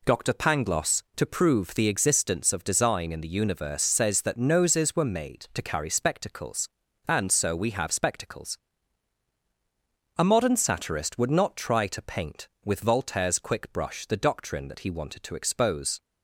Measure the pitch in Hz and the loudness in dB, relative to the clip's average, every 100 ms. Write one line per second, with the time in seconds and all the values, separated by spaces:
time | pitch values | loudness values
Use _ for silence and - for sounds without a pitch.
0 | - 120 - - 160 147 104 80 - - | 4 2 2 0 2 2 2 0 0 -2
1 | _ - 151 - 175 120 90 - 107 98 | _ -4 -2 2 4 4 2 0 2 2
2 | 147 147 - 90 - 92 - 92 120 98 | 2 2 0 0 0 -2 -2 2 2 2
3 | 82 80 80 95 107 87 73 73 - - | -2 -6 -4 -2 0 -2 -4 -2 0 2
4 | 110 98 110 113 127 170 175 160 151 - | 2 2 -2 0 2 4 4 2 2 0
5 | 143 87 71 - - - - 78 78 - | 0 -2 -6 -12 -10 -10 -4 -4 -2 0
6 | 170 - - - 64 - - _ _ _ | -2 -2 -12 -10 -10 -8 -8 _ _ _
7 | - 160 95 - 85 85 113 104 78 - | -2 0 2 2 2 0 -2 -2 -4 0
8 | 156 - - - - - _ _ _ _ | -2 -2 -14 -14 -12 -12 _ _ _ _
9 | _ _ _ _ _ _ _ _ _ _ | _ _ _ _ _ _ _ _ _ _
10 | _ - 180 220 247 247 - 82 - 78 | _ 0 4 6 4 2 2 -2 -2 -4
11 | 76 - 120 160 196 - - 117 104 - | -4 -2 2 4 2 -2 0 2 2 -4
12 | - - 78 - - _ 104 98 107 123 | -6 -6 -6 -10 -20 _ -2 0 4 2
13 | - 104 90 87 - 113 - - 76 - | 2 0 0 0 -2 -4 -4 -6 -6 -8
14 | - 104 147 - - 73 69 - 98 82 | -4 0 0 0 -6 -8 -8 -8 -6 -6
15 | 73 - - - - - 117 76 69 - | -8 -10 -10 -6 -6 0 0 0 -4 -8
16 | _ _ | _ _